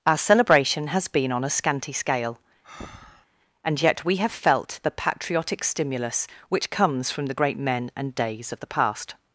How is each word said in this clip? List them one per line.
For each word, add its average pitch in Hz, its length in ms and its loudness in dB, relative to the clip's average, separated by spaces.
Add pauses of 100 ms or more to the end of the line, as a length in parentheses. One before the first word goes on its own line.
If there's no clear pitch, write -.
Our 156 120 4
celebration 156 680 6
has 180 200 -2
been 131 240 0
on 127 120 0
a 139 60 -2
scanty 143 440 -2
scale, 120 460 -4 (1200)
and 151 200 0
yet - 200 2
we 185 140 0
have 208 160 0
felt - 500 0
the 151 80 0
patriotic - 720 -4
stimulus 127 640 -4 (220)
which - 220 -2
comes 139 400 2
from 143 160 -4
the 135 80 -4
great 143 260 0
men 123 380 -2
and 135 180 -6
days 113 380 -4
of - 80 -10
the - 80 -12
past. - 500 -2 (180)